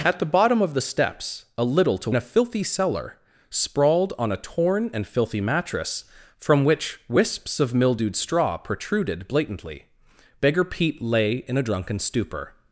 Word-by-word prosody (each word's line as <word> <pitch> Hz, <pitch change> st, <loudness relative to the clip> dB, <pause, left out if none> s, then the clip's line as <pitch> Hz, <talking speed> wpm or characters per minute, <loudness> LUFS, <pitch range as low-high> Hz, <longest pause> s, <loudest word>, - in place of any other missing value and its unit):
At 175 Hz, +2 st, +3 dB
the -, -, -1 dB
bottom 210 Hz, +7 st, +5 dB
of 175 Hz, -6 st, -1 dB
the 135 Hz, -, 0 dB
steps, 130 Hz, +1 st, -2 dB
a -, -, +2 dB
little 125 Hz, -, +3 dB
to -, -, -5 dB
a 125 Hz, -, +4 dB
filthy 225 Hz, -, 0 dB
cellar, 190 Hz, 0 st, -2 dB, 0.3 s
sprawled 160 Hz, +7 st, +2 dB
on 115 Hz, -3 st, -2 dB
a 95 Hz, -, -2 dB
torn 190 Hz, -, -1 dB
and 105 Hz, -3 st, -5 dB
filthy 115 Hz, -3 st, -1 dB
mattress 100 Hz, -, -2 dB, 0.3 s
from 145 Hz, -2 st, +4 dB
which 155 Hz, +1 st, +1 dB
wisps 200 Hz, -5 st, +1 dB
of 130 Hz, -4 st, +1 dB
mildewed 125 Hz, -5 st, +2 dB
straw 170 Hz, -1 st, +1 dB
protruded 140 Hz, -, -4 dB
blatantly, 105 Hz, -, -3 dB, 0.6 s
Beggar 145 Hz, +6 st, +4 dB
Pete 165 Hz, -5 st, -2 dB
lay 115 Hz, +1 st, +1 dB
in 125 Hz, +1 st, -2 dB
a 140 Hz, -, +2 dB
drunken 100 Hz, -3 st, -3 dB
stupor. -, -, -4 dB
140 Hz, 160 wpm, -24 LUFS, 115-180 Hz, 0.6 s, bottom